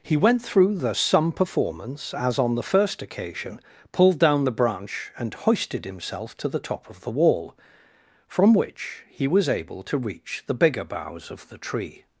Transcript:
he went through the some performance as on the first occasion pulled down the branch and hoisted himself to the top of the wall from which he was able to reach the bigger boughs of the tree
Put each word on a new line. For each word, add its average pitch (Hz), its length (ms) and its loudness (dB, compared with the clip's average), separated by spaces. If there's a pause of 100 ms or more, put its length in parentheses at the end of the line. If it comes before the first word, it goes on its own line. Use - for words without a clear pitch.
he 151 140 -2
went 233 240 4
through 196 380 4
the 120 140 0
some 160 380 2
performance 113 800 -4
as 123 260 0
on 120 160 2
the 117 80 -4
first - 380 0
occasion - 580 -10 (320)
pulled 180 280 4
down 147 240 4
the 131 80 2
branch 107 680 -2
and - 160 -4
hoisted - 520 -2
himself 98 520 -10
to 143 120 -4
the 147 100 -4
top - 300 -8
of 95 120 -18
the 110 100 -6
wall 113 440 2 (720)
from 208 260 6
which - 560 -2
he - 180 -4
was 165 200 4
able 95 360 -4
to - 140 -4
reach - 500 -8
the 135 60 -2
bigger 127 300 2
boughs 80 460 -8
of - 200 -14
the 104 80 -18
tree - 480 -8 (140)